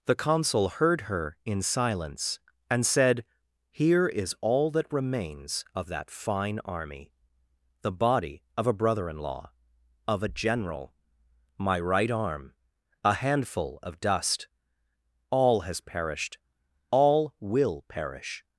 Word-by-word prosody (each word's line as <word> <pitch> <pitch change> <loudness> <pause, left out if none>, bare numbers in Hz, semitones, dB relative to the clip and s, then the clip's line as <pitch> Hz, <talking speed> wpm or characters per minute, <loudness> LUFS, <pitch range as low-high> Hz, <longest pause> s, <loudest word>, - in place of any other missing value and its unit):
The 125 - +4
Consul 155 -11 +3
heard 165 - +3
her 85 -6 -4
in 100 -3 -2
silence, 95 - 0 0.3
and 120 0 +3
said, 125 -3 +5 0.5
"Here 175 - +4
is 90 -4 -3
all 135 +8 +3
that 160 0 -1
remains 115 - -3
of - - -4
that - - -7
fine 105 +1 -3
army, 75 -6 -9 0.7
the 105 - -2
body 115 +7 +1 0.2
of - - 0
a 125 - +4
brother 110 -4 +1
in 75 -1 -10
law, 75 - -8 0.6
of - - 0
a - - 0
general, 100 - -3 0.6
my 95 -2 +1
right 95 +6 +2
arm, 90 - -3 0.5
a 105 - +6
handful 135 +4 -1
of - - -11
dust; - - +1 0.8
all 125 -5 +5
has - - -6
perished, - - -5 0.5
all 145 +2 +5
will 110 - 0
perish. - - -7
110 Hz, 130 wpm, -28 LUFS, 90-130 Hz, 0.8 s, a